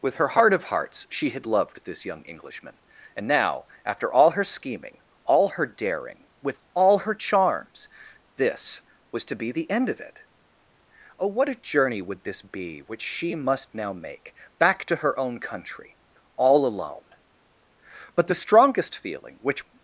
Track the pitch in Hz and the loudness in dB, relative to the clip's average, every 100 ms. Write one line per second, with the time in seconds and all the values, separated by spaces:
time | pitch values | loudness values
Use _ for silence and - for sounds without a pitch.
0 | 135 - 143 - 226 185 - 90 73 - | -6 -2 2 4 4 4 0 -4 -4 -10
1 | - - 143 123 110 107 87 - - 82 | -10 -4 -4 -4 0 0 0 -6 -14 -10
2 | 95 80 - 82 69 - - _ _ - | -10 -10 -14 -18 -16 -16 -18 _ _ -20
3 | - - 107 143 98 67 - - 104 104 | -14 -10 0 2 2 -2 -10 -10 -8 -4
4 | 113 120 156 160 196 - 139 101 - - | 0 6 6 4 -4 -6 -8 -10 -12 -20
5 | _ _ - 143 196 - 135 - 101 80 | _ _ 2 4 2 0 -6 -2 -4 -2
6 | 62 - _ _ 139 - _ 175 190 208 | -8 -16 _ _ -8 -8 _ 2 4 4
7 | 214 208 - 202 185 90 - - - - | 2 -4 0 2 2 0 -6 -16 -18 -18
8 | - - _ - 127 - - - _ _ | -20 -20 _ -2 -2 0 -4 -4 _ _
9 | _ 117 - 113 117 160 160 214 254 - | _ -10 -8 -6 -6 -6 -4 -2 -2 -4
10 | - - - _ _ _ _ _ _ _ | -12 -20 -20 _ _ _ _ _ _ _
11 | - - 202 202 277 254 - 143 135 107 | -20 -6 -4 0 -2 -2 -2 2 2 -2
12 | 92 92 - - 98 98 90 73 69 113 | -8 -8 -8 -10 -12 -10 -10 -12 -14 -10
13 | - - 170 170 131 135 - 110 104 92 | -8 -6 -4 -2 0 -2 -4 -8 -8 -8
14 | 78 69 - _ - _ 170 185 - 165 | -12 -14 -20 _ -20 _ 2 2 -4 -2
15 | 147 - 131 117 - 98 - - - _ | 0 0 -4 -6 -10 -12 -12 -16 -18 _
16 | _ _ _ - 127 143 135 101 76 73 | _ _ _ 0 4 4 4 -2 -8 -12
17 | _ _ _ _ _ _ _ _ - - | _ _ _ _ _ _ _ _ -20 -20
18 | - - 170 175 - 214 277 233 160 - | -4 -2 0 -2 6 8 8 4 -4 -8
19 | 95 71 60 - 117 135 - _ | -10 -10 -14 -6 -4 -4 -8 _